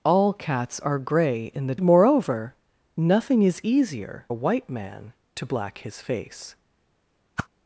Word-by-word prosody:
"All 195 +6 +4
cats 130 -10 -5
are 145 0 -2
gray 135 -4 0
in 140 -3 -6
the 130 - -3
moreover, 175 - +5 0.4
nothing 210 - +3
is 185 -1 +2
easier 225 - -1
a 120 -1 -6
white 215 - -1
man 105 -2 -11 0.2
to - - -7
black - - -6
his - - -13
face. - - -8
160 Hz, 135 wpm, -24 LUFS, 125-200 Hz, 0.4 s, moreover